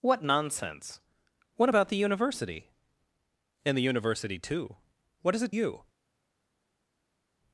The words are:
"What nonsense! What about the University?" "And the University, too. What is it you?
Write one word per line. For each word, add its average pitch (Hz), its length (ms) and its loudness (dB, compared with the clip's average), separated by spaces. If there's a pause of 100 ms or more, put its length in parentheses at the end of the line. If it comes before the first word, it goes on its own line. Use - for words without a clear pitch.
"What 240 220 2
nonsense! 139 760 -2 (580)
What 240 120 4
about 202 220 4
the 202 80 -2
University?" 196 720 -2 (960)
"And 139 100 2
the 127 60 2
University, 113 560 0
too. 151 380 -8 (440)
What 180 160 0
is 226 60 -2
it 240 100 -4
you? 202 340 -4 (1700)